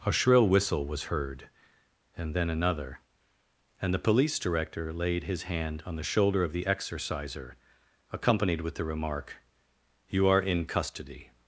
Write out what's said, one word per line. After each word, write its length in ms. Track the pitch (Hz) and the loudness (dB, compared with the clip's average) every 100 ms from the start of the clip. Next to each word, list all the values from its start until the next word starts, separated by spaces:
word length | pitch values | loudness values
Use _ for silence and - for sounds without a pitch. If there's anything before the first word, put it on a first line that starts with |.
A 80 | - | 0
shrill 360 | 90 - 127 104 | 2 6 6 8
whistle 380 | 95 - 78 | 4 4 -2
was 200 | 71 73 | -2 -6
heard, 440 | - 78 69 67 - _ _ _ _ _ _ - | -4 -4 -4 -8 -16 _ _ _ _ _ _ -8
and 180 | 80 | -4
then 140 | 85 82 | 0 0
another, 520 | 80 87 76 67 - _ _ _ _ _ _ _ _ | 0 0 0 -6 -12 _ _ _ _ _ _ _ _
and 120 | 95 | -2
the 60 | 90 | 0
police 400 | - 110 147 - | 2 4 2 -2
director 520 | 92 82 76 - 82 | -2 -2 -2 -6 -6
laid 340 | 82 87 87 | -2 0 0
his 180 | 76 87 | -2 -6
hand 400 | - 85 80 78 | -4 -4 -4 -6
on 100 | - | -6
the 80 | 80 | -6
shoulder 400 | 76 - 101 95 | -2 2 2 2
of 100 | 85 | 0
the 120 | 87 | -2
exorciser 880 | 90 95 - 78 - 76 73 71 64 - _ _ _ _ _ | -2 -2 -4 -8 -6 -6 -6 -10 -12 -16 _ _ _ _ _
accompanied 500 | - - 107 98 82 | -2 0 2 0 0
with 140 | 82 | -4
the 100 | 80 | -4
remark: 520 | 80 78 78 73 - - _ _ _ _ _ _ _ | -4 -4 -4 -4 -8 -20 _ _ _ _ _ _ _
"You 180 | 95 95 | 2 6
are 140 | 95 | 4
in 240 | 95 87 | 4 -2
custody." 680 | 80 - - - 71 69 - _ | 0 -2 -2 -8 -14 -14 -18 _